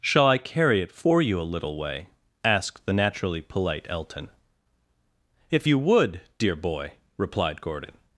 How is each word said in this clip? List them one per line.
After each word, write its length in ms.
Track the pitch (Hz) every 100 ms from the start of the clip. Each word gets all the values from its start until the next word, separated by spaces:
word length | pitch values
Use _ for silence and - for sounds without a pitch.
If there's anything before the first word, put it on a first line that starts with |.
"Shall 260 | - 156 139
I 100 | 131
carry 420 | - 165 160 104
it 100 | 87
for 300 | - 165 170
you 180 | 135 92
a 40 |
little 340 | 82 85 78 76
way?" 300 | 73 69 - _ _ _
asked 420 | 113 101 - -
the 80 | -
naturally 520 | 98 101 - 95 82
polite 460 | - 98 90 78 -
Elton. 400 | 85 78 - - _ _ _ _ _ _ _ _ _ _ _ _
"If 200 | 156 151
you 120 | 139
would, 420 | 151 233 120 87 _ _
dear 200 | 107 80
boy," 380 | 85 76 71 - _ -
replied 440 | 98 104 82 76
Gordon. 340 | 82 76 71 _ _